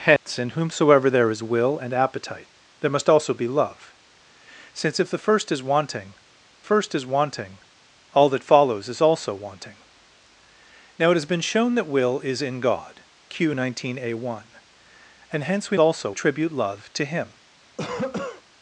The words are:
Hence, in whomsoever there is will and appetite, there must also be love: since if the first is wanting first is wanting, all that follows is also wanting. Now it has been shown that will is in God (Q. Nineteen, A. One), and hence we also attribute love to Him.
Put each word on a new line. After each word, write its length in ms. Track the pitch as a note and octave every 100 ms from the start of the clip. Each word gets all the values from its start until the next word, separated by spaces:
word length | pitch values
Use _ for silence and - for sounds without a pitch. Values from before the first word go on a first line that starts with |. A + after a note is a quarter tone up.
Hence, 340 | - D3 - -
in 120 | B2
whomsoever 600 | D#3+ E3 - D3+ C#3 C3
there 180 | B2 A2+
is 140 | A2
will 340 | A2 A#2 B2 D3+
and 160 | B2+
appetite, 540 | B2 C3 - - G#2 - _ _ _
there 100 | D3
must 180 | C#3 D3+
also 280 | D#3 -
be 120 | A#2 A#2+
love: 460 | C#3+ A#2+ - - _ _ _ _ _ - - -
since 260 | - D#3+ D3
if 120 | F3
the 80 | F3
first 320 | - G#3+ -
is 100 | D3
wanting 540 | C3 C#3+ D3 A2+ G2 - _ _ _ _
first 320 | - G#3 G3
is 100 | D#3
wanting, 540 | B2+ C3+ D3 - G2 G2 _ _ _ _ _
all 160 | C#3 C#3+
that 120 | C3
follows 460 | - D3 C#3 G#2 G2+
is 120 | A#2
also 320 | D#3+ D#3+ - G2
wanting. 400 | G2+ F#2 G#2 - _ _ _ _ _ _ _ _ - - - -
Now 140 | E3
it 40 | F3
has 100 | D3
been 160 | F3
shown 340 | D#3+ A3 B3 A#3+
that 100 | E3
will 340 | C#3 B2 C#3
is 200 | C#3+ B2
in 180 | C3+ B2+
God 420 | A#2+ G2+ - - _ _ _
(Q. 240 | - D#3+
Nineteen, 460 | C3 B2+ A#2+ C3 B2+
A. 160 | A#2+
One), 340 | A2+ B2 A2 - - _ _ _ - - _ _
and 120 | D#3
hence 260 | C#3 G3+ -
we 80 | F#3+
also 320 | D#3+ D#3+ G#2+
attribute 420 | G2 D#3 C#3+ D#3+
love 400 | C#3+ G2+ G#2 -
to 140 | - C#3+
Him. 260 | E3 G#2+ _ _ _ _ - D#3+ B3 - - C5+ - _ _